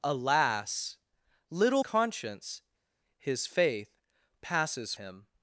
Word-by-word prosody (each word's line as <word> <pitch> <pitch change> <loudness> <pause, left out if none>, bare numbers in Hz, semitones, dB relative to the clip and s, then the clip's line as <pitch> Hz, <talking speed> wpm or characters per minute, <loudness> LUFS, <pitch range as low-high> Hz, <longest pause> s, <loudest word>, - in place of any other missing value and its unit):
Alas! 135 -6 +1 0.5
little 240 +10 +4
conscience, 220 - -1 0.6
his 130 -3 -2
Faith 110 -12 +1 0.4
passes 155 -9 -1
him. 95 0 -10
140 Hz, 75 wpm, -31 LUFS, 105-175 Hz, 0.6 s, little